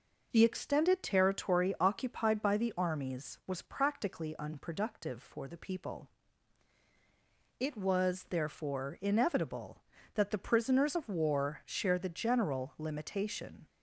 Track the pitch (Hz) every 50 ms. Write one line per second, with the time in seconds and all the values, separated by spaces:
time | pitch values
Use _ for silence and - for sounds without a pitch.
0 | _ _ _ _ _ _ - 226 226 226 - - - - 285 294 320 349 370 -
1 | - - 202 190 185 190 196 - - - 180 175 180 185 196 - 185 190 208 -
2 | - 247 - - - 220 220 208 - 202 202 208 233 233 - - 185 170 160 147
3 | 135 131 131 127 - - - - _ - 185 - - _ - - 269 294 285 -
4 | - 185 - - 165 156 151 - 147 151 151 139 - - 160 165 208 233 - -
5 | - 151 123 120 - - - 151 139 127 170 - - - 190 185 - 135 95 -
6 | 139 - _ _ _ _ _ _ _ _ _ _ _ _ _ _ _ _ _ _
7 | _ _ _ _ _ _ _ _ _ _ _ _ 254 294 - 214 185 190 185 185
8 | 185 185 180 185 - - - 170 156 147 - - 156 143 139 131 135 139 165 -
9 | 190 202 202 220 247 339 - 208 165 127 135 123 107 95 139 - _ _ _ -
10 | - - _ - 202 202 - 202 - - - 226 226 - 254 262 277 302 - 349
11 | - - 190 165 156 151 147 139 139 143 151 - _ - - - - 185 180 175
12 | 175 180 170 - - 233 247 247 214 156 135 131 131 143 - - 151 156 151 151
13 | 156 - - 196 202 208 - - 120 - 82 - 151 _ _ _